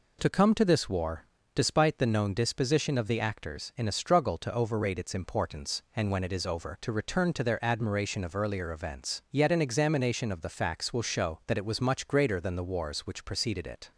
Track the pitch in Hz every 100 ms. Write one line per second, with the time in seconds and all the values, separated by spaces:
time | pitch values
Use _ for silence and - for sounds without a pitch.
0 | _ - 151 - 208 214 202 160 - 92
1 | 80 80 - _ _ - 127 - 156 -
2 | 127 107 104 95 117 - 131 151 - 131
3 | 107 113 110 - - 71 - - 110 -
4 | - 175 117 82 - 120 113 113 104 90
5 | - 98 87 113 87 76 71 - _ -
6 | 104 95 92 95 92 82 78 85 - 107
7 | - - 180 151 120 110 117 113 113 104
8 | 104 110 87 98 107 98 85 80 85 67
9 | - - _ 135 151 170 143 113 151 156
10 | 123 117 120 87 87 - 95 80 - 120
11 | 110 - 87 78 - 117 98 110 123 131
12 | - 139 139 92 92 90 90 90 76 73
13 | - - - 101 120 90 67 58 -